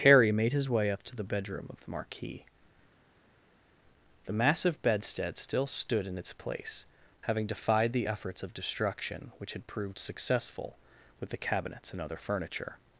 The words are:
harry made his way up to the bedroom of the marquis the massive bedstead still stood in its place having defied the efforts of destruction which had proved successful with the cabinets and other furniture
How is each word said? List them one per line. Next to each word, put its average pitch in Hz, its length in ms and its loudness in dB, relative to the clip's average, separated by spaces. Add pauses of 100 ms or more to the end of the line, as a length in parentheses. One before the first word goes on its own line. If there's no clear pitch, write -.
harry 127 280 10
made 110 220 2
his 139 160 0
way 110 200 2
up 98 160 -2
to - 100 -8
the 110 80 -6
bedroom 98 460 -4
of - 100 -12
the - 120 -14
marquis - 520 -8 (1800)
the 104 60 -4
massive 147 500 4
bedstead 101 540 0
still 135 300 -2
stood 104 400 0
in 92 100 -6
its - 160 -6
place - 520 -8 (360)
having 110 260 0
defied 113 460 2
the 120 160 2
efforts 104 360 -4
of 92 100 -8
destruction - 840 -4
which - 140 -8
had 104 140 -8
proved 98 320 -4
successful - 760 0 (440)
with - 80 -6
the - 80 -6
cabinets - 560 -4
and 90 80 -6
other 80 160 -6
furniture - 600 -6 (240)